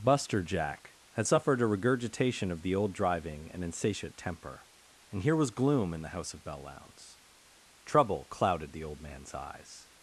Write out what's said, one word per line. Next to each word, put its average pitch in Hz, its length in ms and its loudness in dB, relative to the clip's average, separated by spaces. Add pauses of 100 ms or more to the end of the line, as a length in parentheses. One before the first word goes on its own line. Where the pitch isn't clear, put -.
Buster 131 380 4
Jack 80 560 -4 (140)
had 110 160 0
suffered 147 360 4
a 120 60 6
regurgitation 113 840 0
of 80 80 -6
the 92 120 0
old 98 200 2
driving 80 580 -2
and 90 140 -6
insatiate 87 520 -4
temper, 82 480 -10 (460)
and 95 120 -4
here 151 120 4
was 151 160 2
gloom 123 420 2
in 80 100 -8
the 80 120 -10
house 82 180 -8
of - 80 -16
Belllounds. - 800 -14 (680)
Trouble 98 440 4
clouded 82 420 0
the 78 140 -8
old 76 160 -10
man's 69 340 -14
eyes. - 540 -12 (140)